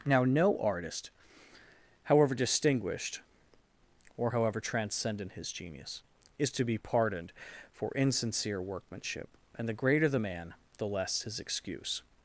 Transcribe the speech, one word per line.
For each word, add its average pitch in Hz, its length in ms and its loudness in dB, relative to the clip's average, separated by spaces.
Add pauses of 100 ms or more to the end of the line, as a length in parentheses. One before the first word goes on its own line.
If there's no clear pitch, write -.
Now, 135 180 6
no 151 360 4
artist, 87 520 -2 (920)
however 143 300 6
distinguished 120 880 0 (960)
or 120 140 0
however 113 320 2
transcendent 104 720 -4
his - 200 -10
genius, 73 480 -12 (360)
is 139 140 0
to 127 140 -2
be 113 120 0
pardoned 101 560 0 (420)
for - 200 -4
insincere 117 680 0
workmanship, - 680 -8 (280)
and 117 100 -4
the 113 60 -2
greater 143 360 4
the 135 100 2
man, 87 380 -4 (240)
the 110 80 -2
less 98 360 -2
his 110 180 -8
excuse. - 640 -6 (220)